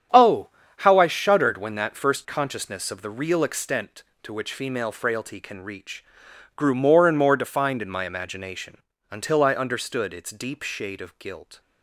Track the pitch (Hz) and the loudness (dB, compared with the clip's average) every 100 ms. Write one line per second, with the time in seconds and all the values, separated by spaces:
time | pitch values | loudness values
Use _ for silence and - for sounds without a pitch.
0 | _ 247 233 123 - _ _ - 202 190 | _ 8 8 4 -6 _ _ 0 4 6
1 | 170 - - 202 123 95 107 107 107 - | 4 2 2 4 4 -2 -8 -4 -6 -2
2 | 139 135 - - 139 110 - 95 - 98 | -2 -2 -6 -6 -4 -6 -8 -8 -8 -8
3 | 107 113 160 170 143 - - 131 101 - | -10 -8 -2 0 0 -4 -4 -6 -6 -18
4 | _ _ - 107 104 - 135 127 113 - | _ _ -12 -8 -8 -8 -6 -4 -6 -4
5 | 123 113 - 101 - 101 95 98 - - | -4 -4 -6 -16 -14 -14 -12 -14 -14 -16
6 | _ _ - - - - 143 127 139 165 | _ _ -20 -20 -20 0 0 2 6 6
7 | 175 151 139 139 120 139 139 127 95 92 | 6 4 4 4 0 -2 -2 -2 -6 -6
8 | 92 90 90 95 95 90 - - _ _ | -6 -8 -10 -10 -12 -12 -14 -18 _ _
9 | _ 104 - 156 139 127 131 117 - 123 | _ -12 -2 2 2 2 -4 -6 -4 -6
10 | 98 87 - 107 123 147 - - 104 98 | -6 -8 -14 -10 -10 -8 -10 -8 -8 -10
11 | 92 _ 98 85 76 - _ _ | -14 _ -14 -14 -16 -20 _ _